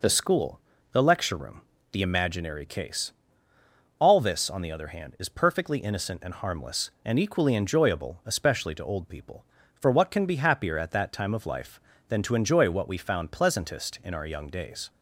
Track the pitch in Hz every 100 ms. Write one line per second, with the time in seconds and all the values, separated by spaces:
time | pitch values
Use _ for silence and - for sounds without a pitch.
0 | 107 - - 175 71 - _ _ _ 131
1 | 143 170 - 82 58 - _ _ _ 98
2 | 92 90 90 87 82 76 73 - 82 -
3 | - _ _ _ _ _ _ _ _ _
4 | 165 202 104 82 - 95 82 78 76 82
5 | 73 - 92 - 170 - 165 143 104 98
6 | - 87 90 - 101 82 62 - - _
7 | 110 120 208 - 147 110 98 156 143 78
8 | 67 85 - - 147 120 82 76 80 98
9 | 87 65 - - _ _ _ _ 139 131
10 | 185 208 190 156 160 139 92 80 82 101
11 | 92 - 98 110 80 65 - - _ _
12 | _ 110 101 117 107 170 113 87 - 92
13 | - 92 82 - 180 104 87 76 - -
14 | 98 82 76 76 73 90 82 - - _